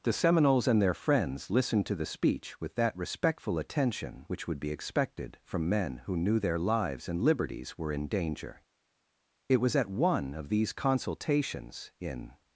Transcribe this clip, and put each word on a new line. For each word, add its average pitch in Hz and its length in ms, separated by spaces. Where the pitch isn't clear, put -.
The 113 100
Seminoles 147 540
and 110 140
their 92 140
friends 85 560
listened 113 340
to 104 100
the 78 120
speech - 520
with 80 140
that 117 240
respectful 92 600
attention 73 680
which - 220
would 76 120
be 73 120
expected - 720
from 82 260
men 87 360
who 92 120
knew 101 220
their 87 180
lives 85 500
and 85 140
liberties 65 560
were 78 140
in 73 160
danger. 78 560
It 131 100
was 117 180
at 117 160
one 101 420
of 73 160
these 107 240
consultations, 131 1300
in 62 340